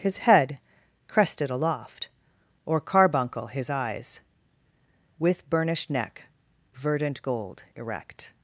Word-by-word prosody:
his 195 0 -1
head 175 - +6 0.5
Crested 160 -9 +3
aloft, 155 +6 -3 0.6
or 160 0 +1
carbuncle 135 - +3
his 135 +1 -5
eyes; 130 -7 -4 1.0
With 175 +2 +1
burnished 165 0 0
neck 130 -6 -4 0.5
verdant 145 +1 -2
gold, 115 -8 -6
erect. - - -8
150 Hz, 100 wpm, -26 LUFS, 130-165 Hz, 1.0 s, head